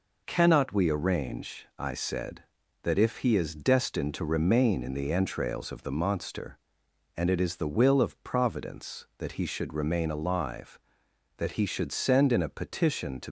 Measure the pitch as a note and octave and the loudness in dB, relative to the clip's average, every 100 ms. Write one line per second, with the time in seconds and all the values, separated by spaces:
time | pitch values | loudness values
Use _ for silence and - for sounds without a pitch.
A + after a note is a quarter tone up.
0 | _ _ - - E3+ D#3 C3 G#2 F2 D2+ | _ _ -8 4 6 6 4 2 2 2
1 | E2+ F2 B1+ A#1 - - - - C#2 B1+ | 2 0 -2 -6 -10 -16 -20 -8 -6 -6
2 | - B1 G#1+ - _ _ _ _ E2+ E2 | -6 -4 -6 -10 _ _ _ _ 0 2
3 | A2+ - B2+ G2+ D#2+ D#2 F#2+ B2+ - E2 | 2 2 2 2 0 0 2 2 2 -2
4 | D2 D2+ D2+ D#2+ E2+ A#2 B2 D2+ B1 C2+ | -2 -2 0 2 4 4 4 0 -2 -4
5 | C#2 F2 F#2+ - B1 A1+ - C2 C2+ C#2+ | -2 0 0 -2 -4 -4 -8 -10 -6 -2
6 | F2+ G2 - - - - _ _ _ _ | 0 -2 -6 -10 -10 -14 _ _ _ _
7 | _ - F2 F2+ F2+ - D#2 E2 C3 C3+ | _ -2 0 2 0 -2 -4 2 4 4
8 | G2+ - - B2 B2 D2+ - G1+ - - | 0 -4 0 2 2 0 -8 -10 -12 -14
9 | - _ D#2 - E2+ - D#2 D2+ D2+ E2+ | -18 _ -6 -2 -4 -2 -4 -2 0 2
10 | D#2+ D2+ E2 F2+ C#2 A1+ - - _ _ | 0 -2 -2 0 -2 -6 -14 -20 _ _
11 | _ _ _ _ E2+ - G2+ - D#2+ - | _ _ _ _ -4 0 -2 -2 -4 -2
12 | - C3 C#3+ A2+ D#2 - - - D#3+ - | 2 4 4 4 0 -4 -10 0 0 0
13 | D2+ C2 - | -6 -6 -8